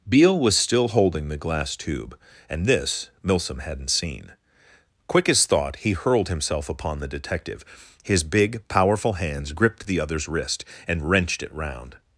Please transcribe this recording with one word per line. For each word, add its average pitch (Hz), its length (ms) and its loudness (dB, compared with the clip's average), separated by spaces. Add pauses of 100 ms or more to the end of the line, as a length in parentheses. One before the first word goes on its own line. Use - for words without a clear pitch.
Beale 165 300 6
was 120 200 4
still 120 320 2
holding 92 400 2
the 76 80 -6
glass 76 380 -4
tube, 62 420 -8 (320)
and 82 160 -4
this 107 440 0 (140)
Milsom 90 360 -2
hadn't 69 300 -8
seen. - 440 -4 (760)
Quick 180 220 4
as - 160 4
thought 71 320 0
he 107 160 0
hurled 110 360 0
himself 78 400 -4
upon 78 300 -6
the 71 80 -6
detective, 69 560 -8 (400)
his 92 200 2
big, 104 440 0
powerful 101 460 2
hands 73 400 -6
gripped 107 360 0
the 90 140 0
other's 78 280 -4
wrist 78 360 -4 (220)
and 82 240 -2
wrenched 92 320 2
it - 100 -10
round. 65 440 -10 (200)